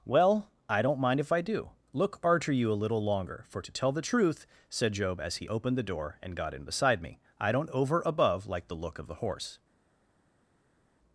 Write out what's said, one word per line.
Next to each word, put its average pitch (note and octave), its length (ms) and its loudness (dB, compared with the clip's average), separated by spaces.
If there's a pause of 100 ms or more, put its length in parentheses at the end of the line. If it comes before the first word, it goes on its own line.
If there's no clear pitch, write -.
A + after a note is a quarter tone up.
'Well, F#3+ 440 4 (180)
I G#2+ 140 2
don't C#3 180 2
mind C3 200 4
if C#3+ 120 -2
I E3+ 100 2
do F#3+ 300 -4 (220)
look F#3 300 0
arter E3+ 280 4
you A#2+ 200 4
a - 20 4
little G#2+ 300 0
longer; G2 440 -2
for G2 140 -8
to - 120 -12
tell C3 200 0
the D#3 100 -4
truth,' G3 440 2 (240)
said G#2+ 240 0
Job, F#2 260 -2
as E2 180 -6
he F2 120 -10
opened A2+ 300 -2
the B2+ 60 -2
door, D#2 380 -6
and F#2 140 -10
got D#2+ 180 -4
in C#2 120 -12
beside A#2 360 0
me, D2+ 180 -14 (200)
'I G#2 120 0
don't C3+ 200 -2
over C#3 340 0
above A2+ 420 2
like F2+ 200 -6
the F2 80 -8
look D#2+ 240 -8
of D2 80 -12
the D#2+ 80 -12
horse.' - 440 -8 (1600)